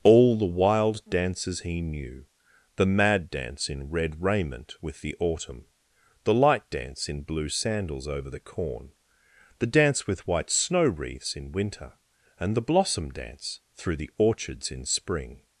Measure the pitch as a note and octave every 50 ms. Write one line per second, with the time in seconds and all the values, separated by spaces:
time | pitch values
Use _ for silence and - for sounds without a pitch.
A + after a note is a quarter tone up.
0 | _ G2+ A2+ A#2+ B2 B2 A2+ G#2+ G#2+ F2 E2+ F2+ F#2 G2 G#2+ A2 A2 A2 G#2+ G#2
1 | _ - G2 F2+ F2+ F#2 F2+ - - F#2 F2+ - - F2+ E2+ E2+ E2 D#2+ D#2 D2
2 | C2+ B1 B1+ C2 C2 _ _ _ _ _ _ _ _ _ _ - G2 F#2+ F#2+ G#2
3 | G#2 G#2 G#2 F#2+ D#2+ C#2+ - C#2 B1+ A#1+ C2+ - - - D2 C#2 C#2 C#2+ D#2+ E2+
4 | E2 D#2+ D#2 D#2+ F2 F#2+ G#2 G#2 F2 D2 B1+ A#1 C#2+ - - _ - D#2 - -
5 | - D#2 - _ F2+ E2+ D#2+ D#2 - - B1+ A#1 - _ _ _ _ _ _ _
6 | _ _ _ _ _ G#2 G#2+ A#2+ C3+ D3 C#3+ G#2+ _ _ - C#2 B1 C2 C#2 -
7 | - - D2+ D2 C#2+ - D#2+ D#2 D2+ D2 - - - A2+ A2 G#2+ G2 D#2+ C#2+ C2+
8 | C2 D2 C#2+ C#2 C2+ C#2 B1+ - _ - - - F2+ C#2+ B1 A#1 C2 C2+ _ _
9 | _ _ _ _ _ _ _ _ - _ _ _ - A#2 A#2 D#3 D3+ D3 C#3 -
10 | - - G2 - - - F2 E2 D#2 - - - - - E3+ F3+ E3 C3+ F2 D2
11 | C2+ B1 B1 C2 - - - D2+ C#2 C#2 D2 F#2+ G2+ G#2 - - C#2+ B1+ _ _
12 | _ _ _ _ _ _ _ _ - G2 A2 A#2+ A#2+ - D#3+ F#3 G3 - - -
13 | D#2+ C#2 B1+ - B1 A1+ - - - - - - _ _ _ - - F#2+ E2 C#2+
14 | D2+ - _ - G#2+ A2 A2 - - - C2 A#1 - - C2+ C2 C2+ - - -
15 | _ - F#2 D2+ C2+ A#1 A#1 A#1 _ _ _ _